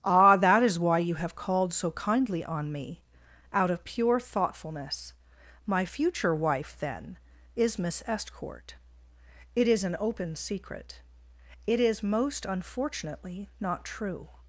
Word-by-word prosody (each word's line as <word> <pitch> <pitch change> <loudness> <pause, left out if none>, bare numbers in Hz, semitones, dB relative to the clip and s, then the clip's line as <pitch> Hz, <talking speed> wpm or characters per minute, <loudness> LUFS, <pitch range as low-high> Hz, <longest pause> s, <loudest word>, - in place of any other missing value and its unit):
"Ah 195 +2 +10
that 195 +4 +7
is 205 -9 +3
why 170 -1 +4
you 170 0 0
have 170 +1 -5
called 185 -2 0
so 170 -1 0
kindly 210 -2 0
on 150 -2 -5
me? 135 - -9 0.5
Out 185 - +3
of 175 -1 -2
pure 240 +1 +2
thoughtfulness. 155 - -4 0.5
My 185 -2 +1
future 285 - 0
wife, 150 - -1
then, - - -8 0.4
is 230 -1 +1
Miss 175 -4 -2
Estcourt?" 205 - -7 0.8
"It 240 0 +4
is 225 -4 +4
an 180 -3 -2
open 195 -7 -4
secret." 65 - -7 0.6
"It 235 +2 +2
is, 225 -3 +2
most 220 +8 -1
unfortunately, 190 - -6
not 180 -4 -4
true." 190 - -8
185 Hz, 135 wpm, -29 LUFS, 165-220 Hz, 0.8 s, Ah